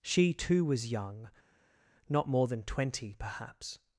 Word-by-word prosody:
She, 180 Hz, -1 st, +5 dB
too, 175 Hz, +1 st, +3 dB
was 120 Hz, -6 st, 0 dB
young, 105 Hz, 0 st, -6 dB, 0.8 s
not 145 Hz, -1 st, +2 dB
more 130 Hz, -1 st, +4 dB
than 115 Hz, -3 st, -5 dB
twenty 125 Hz, -2 st, -3 dB
perhaps. -, -, -9 dB
130 Hz, 135 wpm, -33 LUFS, 110-145 Hz, 0.8 s, She